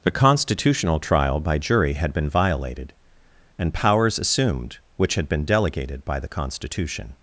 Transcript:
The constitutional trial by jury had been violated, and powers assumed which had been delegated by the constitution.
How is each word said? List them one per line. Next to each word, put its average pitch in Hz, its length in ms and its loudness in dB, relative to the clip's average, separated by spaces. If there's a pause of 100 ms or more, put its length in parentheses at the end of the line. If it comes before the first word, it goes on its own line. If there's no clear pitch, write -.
The - 80 2
constitutional 135 880 2
trial 71 400 2
by 78 200 0
jury 82 340 2
had 76 180 -2
been 76 180 -2
violated, 67 640 -2 (640)
and 82 160 -2
powers 110 440 2
assumed 73 600 -2 (180)
which - 200 2
had 82 120 0
been 76 160 0
delegated 76 640 0
by 69 160 -2
the - 80 -10
constitution. 71 920 -6